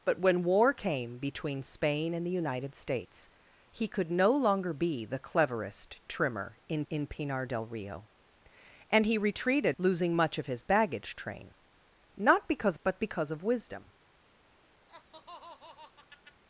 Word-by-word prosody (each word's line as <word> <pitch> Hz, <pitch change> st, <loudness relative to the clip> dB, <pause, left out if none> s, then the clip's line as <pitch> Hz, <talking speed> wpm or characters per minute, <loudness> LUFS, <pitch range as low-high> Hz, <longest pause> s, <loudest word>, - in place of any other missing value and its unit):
But -, -, +1 dB
when 180 Hz, -1 st, +4 dB
war 205 Hz, +10 st, +6 dB
came 125 Hz, -, -4 dB
between 140 Hz, 0 st, -5 dB
Spain 155 Hz, +4 st, +2 dB
and 170 Hz, 0 st, -4 dB
the 180 Hz, +1 st, -2 dB
United 140 Hz, -4 st, -4 dB
States -, -, -2 dB, 0.4 s
he 225 Hz, -, -3 dB
could 190 Hz, -5 st, -3 dB
no 190 Hz, +8 st, +5 dB
longer 195 Hz, -, +2 dB
be 150 Hz, -6 st, -2 dB
the 135 Hz, +4 st, -6 dB
cleverest 120 Hz, -, -1 dB
trimmer -, -, -2 dB
in 155 Hz, -2 st, -2 dB
in 150 Hz, -2 st, -3 dB
Pinar 140 Hz, -3 st, -5 dB
del 120 Hz, -3 st, -5 dB
Rio. 105 Hz, -2 st, -10 dB, 0.8 s
And 220 Hz, +1 st, +6 dB
he 220 Hz, +1 st, +2 dB
retreated 255 Hz, +7 st, +2 dB
losing 180 Hz, -2 st, +2 dB
much 165 Hz, -2 st, +2 dB
of 155 Hz, -, -5 dB
his 125 Hz, -3 st, -2 dB
baggage 215 Hz, +3 st, +1 dB
train, -, -, -11 dB, 0.6 s
not 400 Hz, -, +5 dB
because 215 Hz, -, +1 dB
but 190 Hz, +1 st, -1 dB
because 170 Hz, -8 st, -2 dB
of 160 Hz, +3 st, -7 dB
wisdom. 240 Hz, 0 st, -1 dB
170 Hz, 140 wpm, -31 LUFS, 140-195 Hz, 0.8 s, war